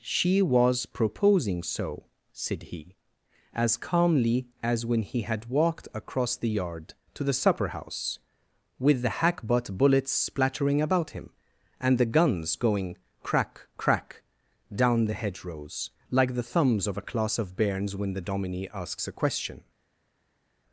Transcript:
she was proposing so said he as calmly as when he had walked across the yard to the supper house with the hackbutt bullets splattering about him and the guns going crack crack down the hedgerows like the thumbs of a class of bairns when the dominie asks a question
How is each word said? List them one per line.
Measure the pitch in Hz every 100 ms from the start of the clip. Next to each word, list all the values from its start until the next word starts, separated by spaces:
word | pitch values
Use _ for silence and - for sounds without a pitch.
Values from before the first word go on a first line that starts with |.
she | - - 180 190
was | 180 123 123 127 -
proposing | - 110 - 202 202 110 87
so | - - 87 76 _ _ _
said | - - 87
he | - 85 80 _ _ _ _ _ _
as | - 120 -
calmly | - 175 175 156 117 123 131 _
as | 117 117
when | 117 117
he | 107 123
had | 104 110 113
walked | 135 165 160 -
across | 110 - 131 123 -
the | 117
yard | 107 87 82 80 - _
to | -
the | 139
supper | 135 196 - 98
house | 85 - - - - _ _ _ _ _ _
with | 131 131
the | 120 -
hackbutt | 165 175 107 120 120 95
bullets | 139 135 135
splattering | - - - 135 - 139 143
about | 151 185 160
him | 90 67 _ _ _ _ _
and | 127 123
the |
guns | 117 131 170 90 80 -
going | 113 101 92 87 _ _
crack | - 147 110 - - -
crack | - 110 - - _ _ _ _ _
down | 104 123 117 110
the |
hedgerows | 104 107 90 92 80 73 - - _ _
like | 127 131
the | 123 113
thumbs | 170 135 107 98
of | 98
a | -
class | 117 110 -
of | 95 92
bairns | 104 98 101 98
when | 98
the | 95
dominie | 90 98 95 92 95
asks | 101 87 - -
a |
question | - 147 - - 69 _ _ _ _ _ _ _ _ _ _ _